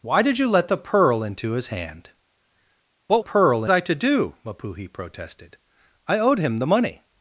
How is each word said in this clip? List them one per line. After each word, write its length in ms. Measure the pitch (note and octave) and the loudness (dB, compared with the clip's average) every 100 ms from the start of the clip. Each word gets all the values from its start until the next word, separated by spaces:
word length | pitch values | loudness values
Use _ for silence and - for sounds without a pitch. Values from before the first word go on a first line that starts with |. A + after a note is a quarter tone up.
"Why 200 | A2+ D#3+ | 0 2
did 180 | A#3+ B3+ | 2 0
you 100 | C4 | 2
let 180 | F#3+ F3+ | 2 2
the 100 | G3 | -4
pearl 460 | - G#3 D#3+ A#2 | 0 4 4 4
into 280 | G#2+ G2 A2+ | -2 -6 -4
his 160 | A#2+ - | -4 -4
hand?" 420 | F#2+ E2 D#2+ - _ _ _ _ _ _ _ _ _ _ | -8 -8 -12 -20 _ _ _ _ _ _ _ _ _ _
"What 160 | A3+ | 0
pearl 460 | A3 G#3 F3 A#2 A2 | 2 2 4 2 2
I 120 | F3+ | 0
to 120 | F3+ | 0
do?" 420 | D3+ B3 C#4 G2 - | -2 0 0 -2 -6
Mapuhi 440 | A2+ G#2 G#2 F2+ F#2+ | -14 -10 -12 -10 -12
protested. 720 | - F2 - E2 - E2+ - _ _ _ _ - | -12 -14 -12 -16 -16 -20 -20 _ _ _ _ -4
"I 100 | G#3 | 0
owed 200 | A#3 B3+ | 2 2
him 200 | D3 A2+ | 0 -2
the 80 | C3+ | 0
money. 360 | G#3+ A#3 - _ _ | 2 0 -6 _ _